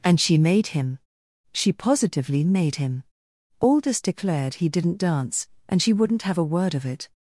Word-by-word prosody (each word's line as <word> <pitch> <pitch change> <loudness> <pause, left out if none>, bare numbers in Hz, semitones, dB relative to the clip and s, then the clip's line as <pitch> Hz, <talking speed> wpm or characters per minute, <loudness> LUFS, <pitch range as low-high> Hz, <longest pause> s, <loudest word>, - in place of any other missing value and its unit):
And 175 -2 +5
she 165 0 +5
made 180 +7 +4
him 135 -4 -4 0.5
she 195 - +2
positively 155 - 0
made 170 -5 +1
him. 130 -3 -4 0.6
Aldous 270 -1 +3
declared 160 -8 -3
he 170 -2 -1
didn't 175 +3 -1
dance, 155 - -1 0.2
and 185 -2 +1
she 225 - +4
wouldn't 220 +1 +1
have 190 -1 -2
a 170 - +2
word 175 +2 -1
of 135 -1 -5
it. 130 +3 -8
175 Hz, 175 wpm, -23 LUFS, 145-195 Hz, 0.6 s, And